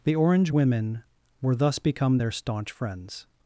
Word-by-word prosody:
The 155 -1 +2
orange 175 +2 +4
women 115 -7 +1 0.4
were 130 -1 +1
thus 145 +1 +1
become 135 -4 +1
their 115 -2 0
staunch 105 -2 -6
friends. 95 - -10
130 Hz, 155 wpm, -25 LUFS, 110-150 Hz, 0.4 s, orange